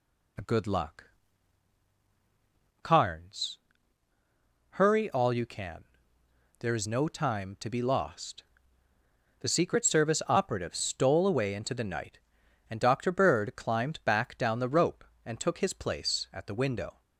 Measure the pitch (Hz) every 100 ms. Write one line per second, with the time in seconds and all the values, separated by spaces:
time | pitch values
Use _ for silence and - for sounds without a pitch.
0 | _ _ _ - 101 113 101 95 78 -
1 | - _ _ _ _ _ _ _ _ _
2 | _ _ _ _ _ _ _ _ - 160
3 | 107 82 90 - - - _ _ _ _
4 | _ _ _ _ _ _ _ - 202 220
5 | 214 127 123 120 117 - 92 80 - _
6 | _ _ _ _ _ _ 120 117 107 117
7 | 156 - 147 104 95 101 117 120 123 127
8 | 73 - - - _ _ _ _ _ _
9 | _ _ _ _ 123 - 180 160 - 156
10 | 151 156 - 135 - 107 85 - - -
11 | 131 156 196 143 101 101 107 123 107 78
12 | - _ _ _ _ _ _ 110 123 135
13 | 190 175 190 120 104 - - 113 131 160
14 | - 107 113 - 120 117 127 156 143 -
15 | - _ 117 117 - - 185 - - 78
16 | - - - 95 - 104 135 113 76 _
17 | _